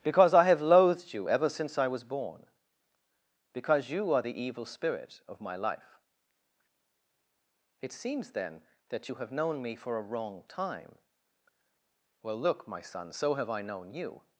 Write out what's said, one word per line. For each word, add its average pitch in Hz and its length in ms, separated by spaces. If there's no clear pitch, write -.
"'"Because 170 300
I 175 120
have 175 160
loathed 175 520
you 98 160
ever 131 220
since 147 280
I 135 100
was 127 160
born. 117 420
Because 139 380
you 180 240
are 131 80
the 117 200
evil 120 260
spirit - 640
of - 120
my 92 160
life." 98 420
"'"It 131 100
seems, 254 400
then, 85 300
that 117 200
you 123 80
have 120 160
known 151 300
me 117 140
for 117 220
a 110 40
wrong 104 460
time. 175 500
Well, 110 140
look, 127 320
my 90 140
son, 87 300
so 147 240
have 120 140
I 104 120
known 98 320
you." 147 280